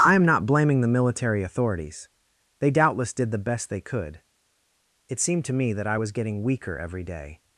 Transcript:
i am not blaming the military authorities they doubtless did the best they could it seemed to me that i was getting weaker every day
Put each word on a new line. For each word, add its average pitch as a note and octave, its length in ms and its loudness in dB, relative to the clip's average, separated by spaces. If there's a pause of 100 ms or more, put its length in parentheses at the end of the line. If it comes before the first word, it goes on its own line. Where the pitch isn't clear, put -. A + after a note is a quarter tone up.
i F3 120 6
am F#3 100 6
not C3+ 220 4
blaming C#3+ 340 4
the A#2+ 60 2
military A#2 560 2
authorities F2+ 640 -4 (480)
they C#3+ 140 2
doubtless C3 420 2
did B2 160 -2
the A2 80 -4
best A2+ 320 -4
they G2 120 -6
could E2 400 -8 (880)
it B2 120 -8
seemed F3 260 -2
to C3 80 -4
me B2+ 200 0
that G2+ 120 -4
i G#2+ 140 -2
was A2 160 -2
getting A2 280 -4
weaker A2 380 -4
every F2 240 -8
day D#2+ 380 -12 (180)